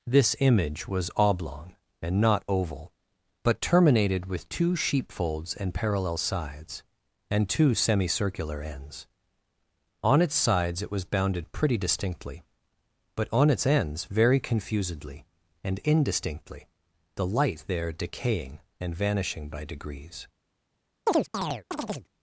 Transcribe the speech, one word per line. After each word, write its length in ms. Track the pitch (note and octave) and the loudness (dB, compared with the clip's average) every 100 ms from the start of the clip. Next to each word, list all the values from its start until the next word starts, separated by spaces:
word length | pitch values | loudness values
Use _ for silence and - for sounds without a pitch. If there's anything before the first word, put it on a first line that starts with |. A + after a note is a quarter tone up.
| - | 4
This 280 | C3+ B2+ - | 4 4 4
Image 480 | C3+ A2+ D#2 D#2 - | 4 6 4 -4 -2
was 240 | F#2+ F2+ | -2 0
Oblong 600 | - G#2 F2+ D#2+ D2 E2+ - _ _ | 2 4 2 -4 -8 -14 -18 _ _
and 180 | E2+ F#2+ | 0 4
not 240 | A2+ G#2 - | 4 2 2
Oval, 440 | F#2+ F2 C#2+ D2+ _ _ _ _ _ | 0 0 -6 -12 _ _ _ _ _
but 180 | A#2+ A2+ | 0 0
terminated 640 | - F3 E3+ A#2 G2+ F#2 | 4 6 8 6 4 0
with 240 | F#2 F#2 - | -2 -6 -6
two 260 | - E3+ | -2 0
Sheepfolds 800 | F3+ - C#3 - - E2+ D#2 D#2+ | 0 0 -2 -2 -4 -2 -2 -6
and 220 | - F#2+ | -4 -4
Parallel 420 | - A2 G2+ F#2 E2 | -2 0 0 0 -2
Sides, 640 | - F#2 D2+ C#2+ D#2 - _ _ _ _ _ | -2 -4 -6 -10 -14 -16 _ _ _ _ _
and 180 | G#2+ G#2 | 0 0
two 280 | - D3+ | 4 2
Semicircular 880 | A2+ - G#2 F#2 - G2+ - D#2 D2+ | 4 2 2 2 0 -2 -2 -6 -6
Ends. 420 | D2+ C#2 C#2+ - - _ _ _ _ _ _ _ _ _ | -6 -8 -12 -16 -18 _ _ _ _ _ _ _ _ _
On 160 | G#2+ C#3+ | 2 4
its 140 | E3+ | 4
Sides 480 | - - F#2 F2 F2 | 2 2 2 0 -2
it 80 | - | -4
was 160 | G2+ | -4
bounded 460 | F#2+ G2 F#2+ F2 D#2+ | -2 0 0 0 -4
pretty 260 | - D3+ A#2 | -2 0 0
distinctly, 640 | G2+ - F#2+ E2+ C#2+ C2+ - _ _ _ _ _ _ - | 0 -2 -4 -4 -10 -12 -16 _ _ _ _ _ _ -6
but 120 | G#2+ | -2
on 160 | A#2 D3+ | 2 2
its 160 | A#2+ - | 2 2
Ends 400 | D3 D#2+ D2+ - | 0 0 -6 -4
very 340 | G2 A#2 C3 | 2 4 4
confusedly 840 | - A2+ - G#2+ F2+ D#2+ D2 C#2+ - _ _ _ G2 | 2 -2 0 -2 -2 -6 -10 -14 -18 _ _ _ -6
and 140 | F#2 | -2
indistinctly, 880 | D3+ D#3 A#2+ - - D#2 - - - _ _ _ _ - | 2 2 2 0 -4 -8 -12 -16 -16 _ _ _ _ -4
the 120 | F#2 | -2
Light 380 | A2+ C#3 E2 - | 2 0 -2 -4
there 240 | F2 E2+ | -4 -4
decaying 680 | D#2+ F2 - A#2+ G2 C2+ C#2+ _ _ | -4 -8 -4 -2 -2 -4 -14 _ _
and 160 | F2+ E2+ | -6 -2
vanishing 540 | G2+ G#2 F#2 - D2+ | 0 0 -2 -6 -10
by 160 | D2 D2+ | -10 -10
degrees. 640 | D2+ D2 C#2 D#2 - - _ _ _ _ _ _ _ - F4+ F#3 G#3 E3+ A#2+ - E4+ G#3 D3+ F2+ _ | -10 -10 -10 -12 -16 -18 _ _ _ _ _ _ _ 0 0 0 -4 -4 -4 -6 -8 -6 -8 -10 _